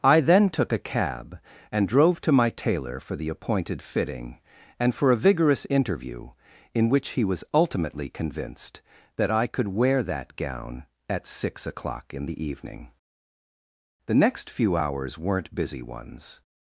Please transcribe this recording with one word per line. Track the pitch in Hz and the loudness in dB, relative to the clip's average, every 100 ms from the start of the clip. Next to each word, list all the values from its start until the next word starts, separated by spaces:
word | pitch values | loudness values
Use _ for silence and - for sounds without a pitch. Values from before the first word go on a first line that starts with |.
I | 131 160 | 6 6
then | 135 185 202 | 6 6 6
took | - 123 | 2 0
a | 110 | 0
cab | - 123 82 60 58 90 _ - - | -2 -2 -2 -4 -12 -16 _ -20 -4
and | 107 95 | 0 2
drove | 123 165 170 | 4 4 2
to | - | 2
my | 135 117 | 4 4
tailor | - 127 85 64 64 | 0 -2 -2 -4 -10
for | - | -8
the | 78 78 | -6 -4
appointed | 78 - 104 85 82 | -6 -2 -2 -2 -6
fitting | - 113 73 64 60 62 _ - - _ | -4 -2 -2 -6 -10 -14 _ -20 -20 _
and | 123 | 0
for | 120 135 | 2 2
a | 117 | 4
vigorous | 156 180 156 139 - | 4 4 2 2 2
interview | 139 127 73 62 60 57 - _ - _ | 0 2 -4 -6 -10 -14 -20 _ -20 _
in | 113 113 | 0 2
which | 135 - | 2 0
he | - | -2
was | 101 90 - | 0 -2 0
ultimately | 151 170 92 80 69 71 | 2 2 0 -2 -4 -8
convinced | - 80 71 60 62 - - _ - _ - | -4 -4 -4 -8 -10 -16 -18 _ -20 _ -2
that | 101 | 0
I | 110 | 2
could | 120 - 104 | 0 -2 -2
wear | 98 127 135 | 0 2 2
that | 92 73 65 | 0 -4 -8
gown | - 73 60 58 62 - _ - | -6 -6 -6 -8 -12 -14 _ -6
at | 92 - | -6 -4
six | - 98 - 80 | -6 -6 -4 -10
o'clock | - 73 58 - | -6 -8 -8 -10
in | 69 | -8
the | 71 - | -6 -4
evening. | 78 67 60 53 58 _ _ _ _ _ _ _ _ _ _ _ - | -4 -6 -10 -12 -16 _ _ _ _ _ _ _ _ _ _ _ 2
The | |
next | 113 220 - - | 4 4 2 -10
few | - 110 85 | 0 2 2
hours | 76 69 65 - | 0 -2 -6 -4
weren't | 85 95 80 | -2 -2 -2
busy | 80 76 71 | -4 -4 -6
ones. | 58 58 60 60 - - _ _ | -10 -12 -12 -14 -16 -18 _ _